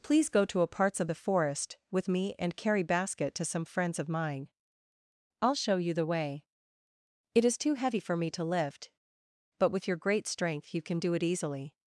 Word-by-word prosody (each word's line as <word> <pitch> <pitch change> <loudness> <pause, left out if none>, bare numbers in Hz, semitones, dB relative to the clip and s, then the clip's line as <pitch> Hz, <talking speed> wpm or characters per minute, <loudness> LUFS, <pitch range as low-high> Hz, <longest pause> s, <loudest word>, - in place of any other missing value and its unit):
"Please 305 +1 +5
go 205 -6 +5
to 190 -2 0
a 170 - +5
parts 195 +3 +1
of 180 - 0
the 170 - -2
forest 160 -5 0
with 185 +1 0
me 185 +2 0
and 175 -1 -2
carry 210 -4 +2
basket 175 -4 0
to 170 - -2
some 165 +1 -2
friends 175 0 -2
of 160 - -3
mine. 155 -4 -3 0.9
I'll 250 +5 +4
show 200 -8 +2
you 175 -1 0
the 165 -1 +1
way. 150 -3 -2 0.9
It 235 +1 +6
is 240 -1 +4
too 300 0 +1
heavy 255 -5 0
for 175 0 -2
me 165 -1 -1
to 175 - -4
lift, 165 -4 -2 0.7
but 185 - +5
with 190 -1 -3
your 185 -2 +1
great 200 +5 +1
strength 155 -4 -3
you 170 - -2
can 170 +1 -3
do 175 0 0
it 170 0 0
easily." 155 -4 -2
175 Hz, 205 wpm, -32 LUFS, 165-195 Hz, 0.9 s, It